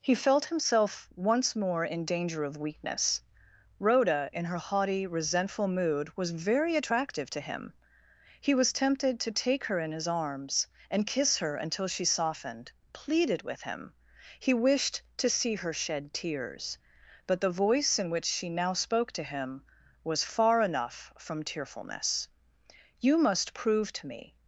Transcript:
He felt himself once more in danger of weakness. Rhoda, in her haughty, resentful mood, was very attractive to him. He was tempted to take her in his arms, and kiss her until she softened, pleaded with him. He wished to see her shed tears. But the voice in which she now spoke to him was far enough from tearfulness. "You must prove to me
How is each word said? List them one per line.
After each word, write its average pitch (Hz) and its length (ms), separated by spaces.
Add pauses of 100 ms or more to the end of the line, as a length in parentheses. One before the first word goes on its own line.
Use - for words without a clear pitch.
He 262 120
felt 277 300
himself 226 680
once 226 400
more 180 300
in 165 200
danger 170 380
of 143 140
weakness. - 640 (560)
Rhoda, 196 560
in 175 120
her 175 120
haughty, 196 480
resentful 175 640
mood, 165 500
was 180 140
very 233 440
attractive 247 540
to 147 120
him. - 340 (680)
He 277 140
was 254 180
tempted 269 460
to - 120
take 254 340
her 190 140
in 160 120
his 156 160
arms, 143 580 (240)
and 208 160
kiss 277 320
her 151 180
until 165 320
she 180 180
softened, 156 680 (200)
pleaded 285 520
with - 180
him. 80 320 (460)
He 254 160
wished 262 480 (140)
to 247 120
see 233 240
her 175 200
shed 143 420
tears. 131 640 (480)
But 185 140
the 185 120
voice 214 460
in 185 100
which 165 160
she - 240
now 175 240
spoke 233 380
to 160 120
him 135 420 (380)
was 160 200
far 226 400
enough 139 560
from 156 240
tearfulness. - 840 (720)
"You 285 180
must 226 340
prove 214 460
to - 80
me - 300 (100)